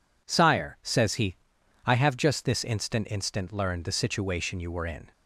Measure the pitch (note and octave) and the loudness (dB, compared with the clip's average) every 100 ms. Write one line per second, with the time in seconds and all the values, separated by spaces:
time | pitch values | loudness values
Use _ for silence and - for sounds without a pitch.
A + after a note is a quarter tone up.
0 | _ _ - - E3 A2 D2 - - - | _ _ -2 4 6 4 0 -10 -2 2
1 | A2 - G2 - _ _ _ _ - B2 | 2 2 -2 -4 _ _ _ _ 0 4
2 | D3 B2 D#3 - - A#2+ - G#2+ - A#2 | 4 4 0 2 -2 -2 -2 -4 -2 -4
3 | G2+ G#2+ - G#2+ F2+ G#2 F#2+ F2 F2 - | -2 -4 -4 -4 -4 -2 -2 -2 -4 -2
4 | B2 - G2 F2 - F#2 E2+ F2 E2 D#2 | -2 -2 -2 -2 -2 -6 -6 -4 -6 -8
5 | E2 _ | -16 _